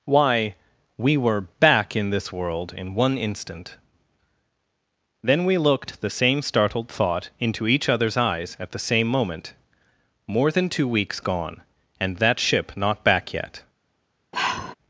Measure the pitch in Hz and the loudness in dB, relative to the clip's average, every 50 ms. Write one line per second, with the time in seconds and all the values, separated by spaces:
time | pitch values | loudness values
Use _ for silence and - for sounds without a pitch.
0 | _ - 139 143 147 135 120 113 110 107 98 _ _ _ _ _ _ _ _ - | _ 4 4 6 6 6 4 2 0 -2 -6 _ _ _ _ _ _ _ _ 0
1 | 110 139 151 143 123 117 107 104 95 - _ _ 170 156 139 110 104 - - 110 | 2 2 2 4 2 2 2 2 -2 -6 _ _ 6 6 6 4 2 0 -2 -2
2 | 101 101 101 98 - - 98 90 90 87 82 85 87 85 92 95 92 92 95 104 | -2 0 -2 -2 -4 -4 -6 -4 -4 -2 -2 -4 -6 -8 -8 -10 -10 -6 -2 0
3 | 127 131 135 127 104 107 104 - - - 85 85 90 - - _ _ _ _ _ | 0 0 0 -2 -4 -4 -6 -8 -10 -14 -14 -14 -14 -16 -20 _ _ _ _ _
4 | _ _ _ _ _ _ _ _ _ _ _ _ _ _ _ _ _ _ _ _ | _ _ _ _ _ _ _ _ _ _ _ _ _ _ _ _ _ _ _ _
5 | _ _ _ _ - 113 135 165 180 185 190 180 151 147 139 127 - - - - | _ _ _ _ 0 0 0 2 2 0 0 2 4 2 2 2 -2 -12 -10 -6
6 | - 101 - - 127 123 135 147 143 - - 113 104 101 - 117 117 - - - | -6 -6 0 2 2 2 2 0 -4 -2 2 2 2 2 0 -4 -8 -8 -2 0
7 | 104 90 85 87 - - _ _ 123 113 107 - 110 110 123 143 - - 127 113 | 0 0 0 -4 -6 -10 _ _ -4 -4 -2 -2 0 2 2 2 2 0 0 2
8 | 120 110 - 123 120 113 87 85 85 - - - 98 - - 107 - - 120 113 | 0 0 0 0 0 0 -2 -4 -6 -8 -10 -12 -12 -10 -10 -10 -4 0 0 2
9 | 113 113 127 135 117 92 82 80 - - - _ _ _ _ _ _ _ _ _ | 2 2 0 0 0 -2 -4 -8 -12 -16 -20 _ _ _ _ _ _ _ _ _
10 | _ _ _ _ _ - 101 113 135 156 151 185 180 175 - - 143 123 117 107 | _ _ _ _ _ -4 0 0 0 2 2 0 -2 0 -2 -2 -2 0 0 0
11 | 101 - - - - 104 92 87 80 80 85 - - _ _ _ _ _ _ _ | 0 -2 -8 -6 -4 -4 -4 -2 -4 -8 -10 -14 -20 _ _ _ _ _ _ _
12 | 98 95 90 87 110 113 123 - - - 143 - - - - 101 98 104 107 - | -4 -4 -2 0 2 2 2 0 0 0 0 0 -2 -4 -6 -2 -2 -2 -2 2
13 | _ 110 95 90 - - - 82 - - - - - _ _ _ _ _ _ _ | _ 2 2 2 0 -6 -8 -8 -8 -8 -12 -20 -20 _ _ _ _ _ _ _
14 | _ _ _ _ _ _ - - - - - - - - - _ _ | _ _ _ _ _ _ -6 -4 -4 -4 -4 -6 -8 -12 -16 _ _